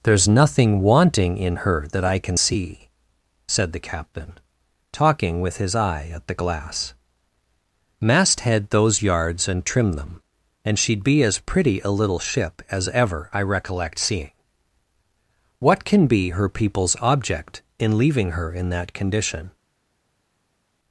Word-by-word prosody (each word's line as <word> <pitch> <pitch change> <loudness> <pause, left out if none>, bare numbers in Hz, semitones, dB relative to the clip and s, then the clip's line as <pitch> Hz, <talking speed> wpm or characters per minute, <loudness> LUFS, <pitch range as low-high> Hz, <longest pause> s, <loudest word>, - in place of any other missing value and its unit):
There's 105 -3 +5
nothing 115 -3 +5
wanting 105 - +4
in 90 -3 -3
her 85 -8 -2
that 95 - -3
I 95 +1 +1
can 90 -1 -2
see," 90 0 0 0.6
said - - 0
the - - -7
captain, - - -12 0.5
talking 140 - +1
with 90 -3 -4
his 95 -1 -3
eye 85 -8 -2
at 85 - -15
the 90 - -6
glass." 85 -7 -5 1.1
Masthead 115 - +3
those 105 -1 +3
yards 85 -3 0
and 90 -2 -4
trim 110 -7 +1
them, 80 +3 -12 0.4
and 105 -1 -1
she'd 105 0 +1
be 145 +2 +4
as 100 -3 +2
pretty 100 - 0
a 100 - -3
little 100 -3 0
ship - - -4
as 95 -1 -3
ever 95 -10 -1
I 100 - -1
recollect 90 -4 -4
seeing. - - -2 1.3
What - - +4
can 200 -7 +5
be 100 -8 +1
her 100 +2 -1
people's 100 -3 0
object 125 -1 -2 0.2
in 110 -1 +1
leaving 120 - +2
her 85 -1 -6
in 90 0 -5
that 90 0 -6
condition 95 -3 -3
95 Hz, 145 wpm, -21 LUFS, 90-110 Hz, 1.3 s, There's